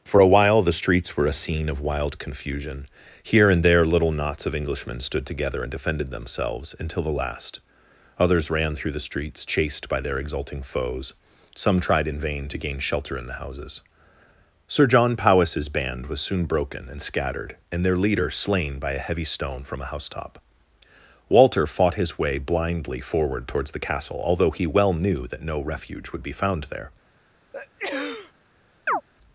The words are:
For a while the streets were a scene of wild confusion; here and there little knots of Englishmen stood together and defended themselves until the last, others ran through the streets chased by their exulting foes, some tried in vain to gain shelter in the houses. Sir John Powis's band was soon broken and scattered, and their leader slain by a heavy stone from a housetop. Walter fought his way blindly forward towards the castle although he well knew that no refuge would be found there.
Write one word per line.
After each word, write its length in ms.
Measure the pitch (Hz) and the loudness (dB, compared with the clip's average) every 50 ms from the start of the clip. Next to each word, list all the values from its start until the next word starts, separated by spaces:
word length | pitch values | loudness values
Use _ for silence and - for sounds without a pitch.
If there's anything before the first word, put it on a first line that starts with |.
| _ | _
For 180 | - - 98 | 6 8 8
a 80 | 95 | 10
while 340 | 92 95 101 104 101 107 113 | 10 8 8 8 8 6 6
the 120 | 95 87 - | 4 4 2
streets 420 | - - - 87 90 87 - - | 2 2 4 2 2 2 0 -2
were 100 | - 71 | 0 0
a 80 | 73 73 | 2 4
scene 360 | - - - 80 78 78 76 | 2 2 2 0 -2 -2 -4
of 120 | 71 69 | -4 -4
wild 360 | 73 73 73 73 73 73 - | -4 -4 -2 -2 -2 -4 -4
confusion; 720 | - - 71 69 - - 71 69 71 69 71 67 69 67 - _ - - - - - | -8 -10 -12 -10 -10 -8 -8 -6 -6 -8 -8 -10 -12 -12 -16 _ -20 -20 -20 -20 -20
here 280 | _ - - 107 104 101 | _ 4 6 8 8 8
and 140 | 92 85 82 | 8 6 6
there 220 | 87 85 85 82 | 6 8 8 6
little 260 | 80 85 85 82 80 | 6 4 4 4 2
knots 340 | 78 76 73 73 71 - - | 0 0 -2 -4 -4 -4 -6
of 100 | 76 71 | -4 -4
Englishmen 440 | 76 73 71 69 - - - 60 62 | -4 -4 -4 -6 -6 -6 -8 -8 -6
stood 240 | - - - 73 65 | -4 -2 -2 -4 -4
together 380 | - - 71 71 69 - 69 | -4 -6 -4 -4 -4 -4 -6
and 100 | 62 65 | -6 -8
defended 400 | 67 - - 87 78 76 73 65 | -8 -6 -4 -4 -2 -2 -4 -6
themselves 640 | 60 55 57 - - - 64 58 57 60 60 - - - | -8 -10 -8 -6 -4 -4 -4 -4 -4 -6 -8 -12 -10 -8
until 240 | - 80 - 87 | -8 -4 -4 -2
the 80 | 76 78 | -2 -2
last, 480 | 73 67 65 64 57 - - - - - _ _ _ _ _ _ _ _ _ _ _ - | -2 -2 -4 -6 -8 -10 -12 -12 -12 -14 _ _ _ _ _ _ _ _ _ _ _ 2
others 320 | 90 87 90 85 80 - | 4 4 4 4 2 2
ran 240 | 80 78 80 78 78 | 0 0 0 -2 -4
through 180 | 76 - 80 | -4 -6 -6
the 80 | 71 73 | -2 -2
streets 440 | - - - 71 76 76 - - | -4 -4 -4 -6 -6 -6 -8 -8
chased 460 | - - - 95 80 73 71 - - - | -6 -2 0 0 0 0 -2 -6 -4 -4
by 120 | 71 67 | -4 -4
their 180 | 65 69 67 67 | -2 -4 -4 -4
exulting 440 | 71 76 76 69 69 - 73 71 | -4 -4 -6 -6 -6 -6 -10 -10
foes, 520 | 67 - - 65 64 62 64 65 69 - - _ _ _ _ _ _ _ - | -10 -6 -6 -4 -4 -4 -6 -6 -8 -10 -10 _ _ _ _ _ _ _ -4
some 240 | - - 110 95 90 | 0 2 4 4 2
tried 280 | 85 - 87 78 76 | 2 2 2 2 2
in 120 | 78 71 73 | -2 -4 -4
vain 300 | 78 76 73 69 69 69 | -4 -4 -4 -6 -8 -8
to 100 | - 76 | -8 -8
gain 200 | 67 73 69 69 | -6 -6 -6 -4
shelter 380 | - - - 71 69 - - | -4 -2 -2 -4 -4 -6 -8
in 100 | 62 60 | -8 -8
the 140 | 62 62 - | -10 -12 -12
houses. 400 | 69 69 65 67 - - - - _ _ _ _ _ _ _ _ _ _ _ _ _ _ _ _ _ | -12 -12 -12 -12 -10 -10 -12 -12 _ _ _ _ _ _ _ _ _ _ _ _ _ _ _ _ _
Sir 180 | _ - - 147 | _ 2 4 4
John 300 | 123 123 123 120 120 120 | 6 6 6 6 4 0
Powis's 520 | - - 110 95 92 87 80 - 78 71 73 | 2 4 6 6 6 6 4 2 -2 -2 -2
band 380 | 73 76 67 64 62 64 65 | -4 -4 -4 -4 -8 -8 -8
was 140 | 71 76 - | -6 -2 -2
soon 240 | - - 98 90 85 | 0 0 0 -2 0
broken 440 | 76 80 76 71 69 - - - 64 | 0 0 -2 -2 -4 -8 -12 -12 -12
and 120 | 71 71 | -4 -2
scattered, 560 | - - - - 69 67 - 60 57 - - _ _ _ | -2 -2 0 -2 -4 -4 -6 -8 -10 -12 -14 _ _ _
and 140 | - 90 90 | -4 -2 0
their 120 | 92 92 | 2 2
leader 340 | 90 98 107 104 85 78 69 | 2 2 2 2 0 0 0
slain 480 | - - - 101 101 92 78 71 69 67 | 0 -2 0 2 0 0 0 -4 -6 -6
by 140 | 69 69 | -6 -6
a 120 | 69 67 - | -6 -6 -4
heavy 200 | - 85 85 80 | -6 -4 -4 -2
stone 380 | - - - 82 69 67 64 | -4 -4 -4 -4 -6 -6 -8
from 180 | 67 - 67 67 | -8 -10 -10 -10
a 60 | 65 | -8
housetop. 560 | - 76 73 - - - - - - _ - _ _ _ _ _ _ _ _ - _ _ _ - _ _ _ _ _ | -8 -6 -6 -6 -6 -6 -8 -12 -14 _ -20 _ _ _ _ _ _ _ _ -20 _ _ _ -20 _ _ _ _ _
Walter 380 | 92 113 131 123 - - 92 | 8 8 8 8 6 0 0
fought 280 | - - - 95 87 85 | 0 2 2 2 2 4
his 240 | - 90 82 - - | 0 -2 -2 0 -2
way 180 | 82 73 67 | -2 -2 -2
blindly 640 | 71 71 - 85 82 82 85 85 82 76 - 65 62 | -4 -2 -2 -2 0 0 -2 -4 -4 -4 -6 -8 -8
forward 460 | 60 - - 82 76 69 65 60 60 | -6 -2 0 0 0 0 -2 -6 -8
towards 240 | - - 71 69 - | -4 -4 -2 -4 -2
the 80 | - - | -6 -6
castle 420 | - - - 71 - - - - | -6 -4 -4 -4 -4 -6 -6 -4
although 280 | - - 90 92 92 82 | 0 0 2 4 2 2
he 160 | - - 90 | 2 0 -4
well 260 | 78 71 101 101 98 | 2 4 4 4 4
knew 340 | 87 78 87 101 87 67 64 62 | 2 2 0 0 0 -2 -4 -8
that 140 | - - | -10 -10
no 180 | 69 80 78 73 | -8 -6 -6 -4
refuge 500 | 69 76 78 - - - - 53 - - | -4 -6 -8 -8 -10 -12 -12 -12 -10 -10
would 120 | - - | -10 -8
be 100 | 67 69 | -8 -10
found 320 | 69 - 98 98 95 78 71 | -6 -2 -2 -2 -2 -2 -4
there. 260 | - - - - - _ _ _ _ _ _ _ _ _ _ _ _ - - - _ _ _ 427 269 285 269 285 294 466 440 381 - _ _ _ _ _ _ _ _ _ _ _ - - 349 _ _ _ _ _ _ | -8 -10 -12 -12 -14 _ _ _ _ _ _ _ _ _ _ _ _ -16 -16 -16 _ _ _ -8 -6 -6 -6 -6 -6 -8 -12 -14 -18 _ _ _ _ _ _ _ _ _ _ _ -2 -2 -2 _ _ _ _ _ _